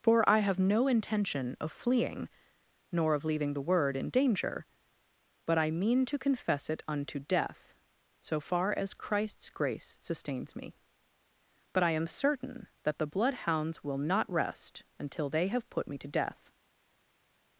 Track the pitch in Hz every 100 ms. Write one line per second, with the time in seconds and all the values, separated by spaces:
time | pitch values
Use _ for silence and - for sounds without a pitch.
0 | - 226 - 214 202 185 190 208 269 240
1 | - 214 202 139 123 - 156 - 240 254
2 | 135 80 - _ _ _ _ _ _ 170
3 | 160 147 156 156 147 143 147 180 143 135
4 | 143 254 277 202 - - - _ _ _
5 | _ _ _ _ - 165 156 165 208 247
6 | 254 285 277 262 - 143 - 156 - 147
7 | 143 135 143 180 127 - - _ _ _
8 | _ _ - 156 - 175 190 - 196 -
9 | - 208 214 - - - 143 - - -
10 | - 160 - 127 139 - - - _ _
11 | _ _ _ _ _ _ _ 185 170 160
12 | 165 - 285 285 - - - _ - -
13 | 151 190 247 262 - 160 156 160 143 139
14 | 147 196 - 175 95 - - - - _
15 | 143 - 143 156 190 240 - - - 143
16 | 143 151 - - _ _ _ _ _ _
17 | _ _ _ _ _